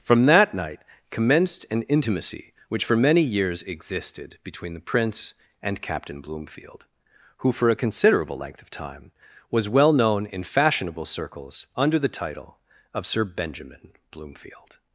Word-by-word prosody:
From 120 +1 +5
that 180 +9 +7
night 80 -5 -6 0.3
commenced 160 +10 +2
an 115 +1 -2
intimacy 115 - -2 0.2
which - - -1
for 120 - +2
many 145 +9 +5
years 100 - -1
existed 85 -4 -7
between 85 -1 -10
the - - -12
Prince 115 +5 -2 0.3
and - - -5
Captain 70 0 -7
Bloomfield; 75 +1 -14 0.5
who 130 - +1
for 120 -1 +2
a - - +2
considerable 115 -3 +2
length - - -12
of - - -27
time - - -12 0.4
was 115 -3 0
well 140 +7 +6
known 110 -6 +2
in 95 -2 -8
fashionable 90 - +1
circles 70 0 -7
under 150 +5 +2
the 140 -3 0
title - - -9 0.3
of - - -3
Sir 110 - +1
Benjamin 90 -6 -10 0.2
Bloomfield. 75 -3 -18
110 Hz, 150 wpm, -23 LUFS, 85-135 Hz, 0.5 s, that